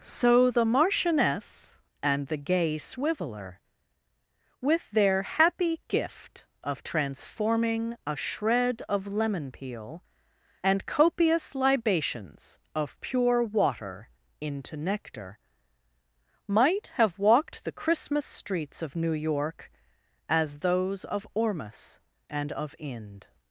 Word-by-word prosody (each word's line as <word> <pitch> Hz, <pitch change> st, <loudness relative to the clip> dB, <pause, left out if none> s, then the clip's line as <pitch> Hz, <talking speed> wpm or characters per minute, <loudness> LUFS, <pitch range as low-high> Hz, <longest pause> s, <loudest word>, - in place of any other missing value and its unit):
So 245 Hz, +1 st, +5 dB
the 235 Hz, -1 st, +3 dB
Marchioness 315 Hz, -, +2 dB, 0.2 s
and 140 Hz, 0 st, +1 dB
the 155 Hz, +3 st, -3 dB
gay 155 Hz, +1 st, 0 dB
Swiveller, 125 Hz, -, -3 dB, 1.0 s
with 315 Hz, +6 st, +1 dB
their 200 Hz, -3 st, +4 dB
happy 330 Hz, -, +3 dB
gift -, -, -4 dB, 0.2 s
of 140 Hz, -1 st, -4 dB
transforming 225 Hz, -, -1 dB
a 150 Hz, -, -1 dB
shred 240 Hz, -, +1 dB
of 200 Hz, 0 st, -2 dB
lemon 205 Hz, -10 st, -1 dB
peel 120 Hz, -, -10 dB, 0.6 s
and 195 Hz, 0 st, +2 dB
copious 330 Hz, +1 st, +3 dB
libations 215 Hz, -, 0 dB, 0.2 s
of 150 Hz, -2 st, -4 dB
pure 245 Hz, -1 st, +2 dB
water 120 Hz, -, -1 dB, 0.3 s
into 145 Hz, 0 st, -6 dB
nectar, 150 Hz, -, -6 dB, 1.1 s
might 265 Hz, -, +3 dB
have 220 Hz, -7 st, +3 dB
walked 230 Hz, +10 st, +4 dB
the -, -, -7 dB
Christmas 310 Hz, -2 st, +1 dB
streets 170 Hz, -7 st, -3 dB
of 160 Hz, -3 st, -6 dB
New 165 Hz, -1 st, 0 dB
York 155 Hz, 0 st, -3 dB, 0.6 s
as 155 Hz, -2 st, +1 dB
those 185 Hz, +3 st, 0 dB
of 205 Hz, +1 st, -5 dB
Ormus 195 Hz, -, -3 dB, 0.3 s
and 145 Hz, 0 st, -4 dB
of 150 Hz, -2 st, -6 dB
Ind. 110 Hz, -, -10 dB
195 Hz, 105 wpm, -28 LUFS, 145-245 Hz, 1.1 s, So